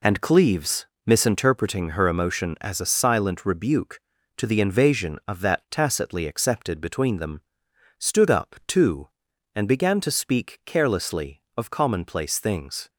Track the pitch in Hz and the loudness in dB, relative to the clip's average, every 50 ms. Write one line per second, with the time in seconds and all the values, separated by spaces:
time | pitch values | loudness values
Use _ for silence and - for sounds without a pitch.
0 | - 107 104 - - - 160 185 185 131 95 85 73 - - - - _ _ _ | 2 2 0 0 0 4 4 6 6 4 2 0 -2 -4 -6 -6 -8 _ _ _
1 | _ 113 113 110 - 120 101 - - 131 131 - 110 98 - 98 87 80 76 98 | _ 2 4 4 4 2 0 2 2 0 2 2 -2 -4 -4 -4 -6 -4 0 0
2 | 95 87 85 87 87 90 - - 92 87 78 _ - 104 95 - 90 - - - | 0 2 2 0 -2 -2 -2 -4 -4 -6 -6 _ -8 -8 -6 -6 -2 -2 0 0
3 | - 123 120 110 101 98 90 - - 98 90 82 104 123 156 120 - _ - - | 2 2 2 2 0 0 -2 -2 -2 -4 -2 -2 -2 0 0 0 -2 _ -14 -20
4 | _ _ _ _ _ _ _ - - 107 110 107 104 98 92 120 135 147 143 110 | _ _ _ _ _ _ _ -6 -2 0 2 2 2 2 4 4 4 4 4 2
5 | 98 78 76 - _ - 90 87 95 98 90 - _ _ - - 156 139 - - | -4 -6 -8 -8 _ -10 -8 -2 0 0 0 0 _ _ -2 -2 0 0 0 -2
6 | - - - 90 82 73 - - - 131 117 - - - 85 80 80 85 - - | -4 -4 -4 -6 -6 -4 -4 -2 -2 -2 -2 -2 -4 -8 -6 -6 -6 -6 -2 0
7 | 135 131 107 85 80 78 78 76 _ _ _ _ _ _ _ _ _ _ _ _ | 0 0 0 -2 -4 -8 -8 -12 _ _ _ _ _ _ _ _ _ _ _ _
8 | - - - 214 214 165 120 80 - _ - - _ - - 190 170 101 78 69 | -6 0 4 4 6 6 4 2 0 _ -20 -18 _ -2 2 4 4 4 2 -2
9 | 69 _ _ _ _ _ _ _ _ _ _ 107 104 101 135 135 180 185 202 208 | -10 _ _ _ _ _ _ _ _ _ _ -4 0 0 0 2 2 0 0 0
10 | - 147 - - - - 131 123 - - - _ _ - - 165 151 131 101 87 | -2 -2 -4 -4 -2 0 -2 -2 -2 -6 -16 _ _ -4 0 0 2 2 0 0
11 | - - - 82 73 69 69 _ _ _ _ - 113 - - - 151 135 107 90 | -2 -4 -4 -6 -6 -6 -12 _ _ _ _ -8 -8 -8 -2 -2 0 0 0 -2
12 | 82 - - 87 78 - - - - 113 101 82 69 67 - - - _ _ | -4 -6 -6 -6 -4 -4 -6 -4 -2 -2 -2 -2 -6 -8 -10 -12 -12 _ _